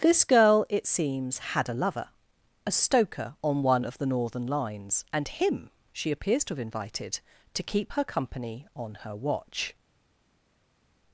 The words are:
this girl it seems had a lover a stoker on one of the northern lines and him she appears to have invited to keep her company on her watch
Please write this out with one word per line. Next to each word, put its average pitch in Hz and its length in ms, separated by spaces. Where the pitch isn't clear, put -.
this 339 220
girl 214 440
it - 200
seems 135 500
had - 320
a 120 60
lover 147 320
a 208 60
stoker 151 720
on 143 200
one 127 220
of 120 120
the 143 80
northern 123 400
lines 107 680
and 147 160
him - 440
she - 200
appears 214 340
to - 80
have 143 60
invited 110 600
to - 80
keep - 300
her 285 140
company 127 680
on 110 200
her 104 200
watch - 600